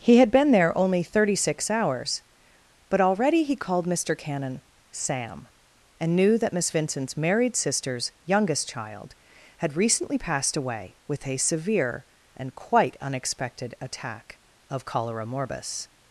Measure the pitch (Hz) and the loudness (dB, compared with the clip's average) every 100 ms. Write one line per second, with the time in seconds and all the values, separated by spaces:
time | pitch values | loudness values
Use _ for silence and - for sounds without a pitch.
0 | - 240 247 262 294 214 165 - 190 180 | 8 8 8 6 6 6 6 2 2 0
1 | 165 214 208 190 - 147 - 220 185 127 | 0 2 2 2 0 -2 -2 0 0 -2
2 | 139 - _ _ _ _ _ _ _ 190 | -4 -8 _ _ _ _ _ _ _ 2
3 | 185 190 262 330 285 254 - 180 175 175 | 4 4 2 2 2 -2 0 0 2 -2
4 | - 156 151 139 135 131 _ _ _ - | -2 -4 -4 -4 -4 -8 _ _ _ -8
5 | - 131 113 - - _ _ _ _ _ | -4 -4 -6 -12 -16 _ _ _ _ _
6 | 165 175 196 226 226 175 - 160 156 147 | 0 4 4 4 0 -2 -2 -2 -2 -4
7 | 131 - 160 214 247 - 151 131 139 123 | -6 -2 0 2 0 0 -2 -2 -4 -6
8 | - _ - 196 202 143 - 123 107 101 | -8 _ -2 0 2 -2 -4 -8 -10 -12
9 | - - _ - - - 160 147 220 - | -16 -20 _ -20 -20 -6 -4 0 2 2
10 | - 277 - 143 - 160 127 113 92 _ | -2 -4 -2 -2 -2 -2 -4 -6 -10 _
11 | - 147 139 131 - 165 170 214 127 131 | -8 -6 -4 -4 -2 -2 0 0 0 -4
12 | - _ _ - 131 - - 233 143 - | -14 _ _ -12 -12 -12 0 2 2 -4
13 | 139 131 - - 123 - 123 - 131 - | -8 -6 -6 -6 -8 -8 -12 -10 -14 -10
14 | 131 110 - - _ _ _ 135 - 127 | -10 -12 -16 -20 _ _ _ -10 -6 -4
15 | 117 113 110 135 131 65 - - - _ | -4 -6 -6 -6 -6 -8 -8 -10 -12 _
16 | _ | _